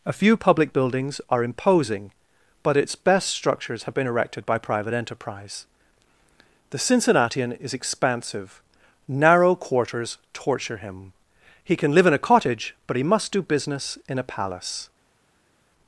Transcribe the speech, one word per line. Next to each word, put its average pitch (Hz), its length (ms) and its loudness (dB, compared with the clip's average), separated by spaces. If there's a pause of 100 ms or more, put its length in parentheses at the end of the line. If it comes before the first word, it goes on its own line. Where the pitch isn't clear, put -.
A 147 100 -6
few 220 220 4
public 156 380 2
buildings 131 560 -2
are 120 140 2
imposing; 120 640 0 (540)
but 147 120 0
its - 200 0
best 185 340 2
structures - 540 -4
have 131 100 -10
been 135 140 -2
erected 117 400 -4
by 113 100 0
private 110 380 -4
enterprise. 110 720 -10 (1040)
The - 80 -8
Cincinnatian 139 840 2
is 135 140 -8
expansive. 120 840 -4 (480)
Narrow 170 460 6
quarters 120 640 -2 (160)
torture - 440 -4
him. 95 340 -14 (520)
He 180 120 0
can 151 160 0
live 175 160 6
in 160 80 6
a - 100 -4
cottage, 143 480 2 (140)
but 127 100 -4
he 127 60 0
must 196 280 0
do 196 120 0
business 143 520 -4 (120)
in 135 100 -6
a 127 60 -4
palace. - 680 -8 (1000)